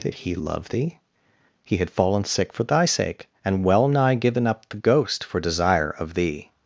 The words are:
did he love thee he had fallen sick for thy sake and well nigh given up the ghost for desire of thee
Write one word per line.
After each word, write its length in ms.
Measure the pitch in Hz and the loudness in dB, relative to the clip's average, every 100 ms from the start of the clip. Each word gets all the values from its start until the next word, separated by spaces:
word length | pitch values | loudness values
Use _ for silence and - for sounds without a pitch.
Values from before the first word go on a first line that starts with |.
did 140 | - | -6
he 180 | - 92 | -6 -8
love 360 | 82 78 80 - | -6 -6 -6 -6
thee 280 | 110 165 - _ _ _ _ _ _ | -4 -4 -8 _ _ _ _ _ _
he 140 | - 95 | -4 -2
had 140 | 87 | -2
fallen 340 | - 95 104 | 0 2 0
sick 260 | 101 - 92 | -2 -2 -4
for 120 | - | -4
thy 240 | 113 151 | 0 0
sake 440 | 175 - 90 - - _ | 2 0 -4 -6 -18 _
and 220 | 98 95 | -2 0
well 220 | 92 98 139 | 4 4 4
nigh 260 | 143 131 | 2 2
given 320 | 123 120 120 117 | 2 0 2 0
up 200 | 110 _ | -2 _
the 80 | |
ghost 480 | 104 113 143 131 - | -2 2 2 2 -6
for 160 | - 92 | -4 -4
desire 500 | 85 82 87 87 76 - | -2 0 2 2 0 -6
of 140 | 80 | -6
thee 380 | 85 87 76 - _ | -2 -2 -4 -12 _